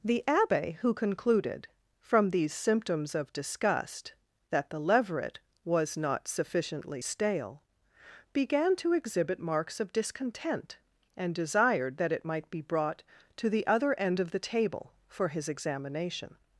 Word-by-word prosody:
The 235 +2 +2
abbe, 300 - +3
who 240 -2 +3
concluded, 215 0 +1 0.3
from 215 -4 +5
these 160 -4 +1
symptoms 180 -10 0
of 150 -4 -3
disgust, 145 -1 -1 0.4
that 140 0 0
the 155 - -6
leveret 195 +1 +2 0.2
was 165 -2 +1
not 145 -4 -1
sufficiently 155 -4 -3
stale, 155 - -2 0.7
began 290 +7 +3
to 340 -1 0
exhibit 200 - 0
marks 160 +1 -2
of 205 -4 -4
discontent, 255 +7 -3 0.4
and 180 -3 -3
desired 170 - +3
that 165 0 0
it 165 - -2
might 160 -1 -4
be 170 - -6
brought 155 0 -2 0.3
to 230 - +1
the 220 -1 +1
other 270 +6 +4
end 190 -1 +1
of 180 -3 -1
the 195 - -1
table 225 0 -1 0.2
for 185 -4 -1
his 160 -1 -5
examination. 150 +3 -5
180 Hz, 140 wpm, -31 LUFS, 155-225 Hz, 0.7 s, from